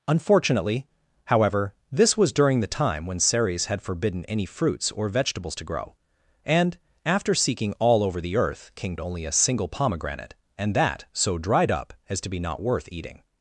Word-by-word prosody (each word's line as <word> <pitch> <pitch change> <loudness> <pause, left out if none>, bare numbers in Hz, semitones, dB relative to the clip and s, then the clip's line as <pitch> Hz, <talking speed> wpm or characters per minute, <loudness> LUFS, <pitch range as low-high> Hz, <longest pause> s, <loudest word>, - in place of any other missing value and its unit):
Unfortunately, 145 - +3 0.4
however, 100 -3 +2 0.2
this 220 - +5
was 200 -6 +4
during 140 -4 +4
the 105 - -2
time 80 -3 -2
when 90 -1 -6
Ceres 90 -3 +3
had 100 -2 -4
forbidden 90 -1 -4
any 105 -1 -3
fruits - - -1
or 105 0 -4
vegetables - - -2
to - - -8
grow; - - -7 0.5
and, 175 +4 +2 0.3
after 200 +4 +2
seeking 115 -10 +1
all 115 -1 +4
over 90 -3 -2
the 85 +1 -4
earth, - - -2
King 90 -4 -7
Only 85 0 -7
a 80 - -7
single 105 0 +4
pomegranate, - - -4 0.2
and 100 0 -2
that - - +1
so 90 - +1
dried 80 - +2
up - - -4 0.2
as 95 -1 -2
to 100 - -7
be 90 -2 -5
not 85 +1 -6
worth 125 +2 -2
eating. 85 -2 -12
105 Hz, 180 wpm, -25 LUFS, 90-130 Hz, 0.5 s, this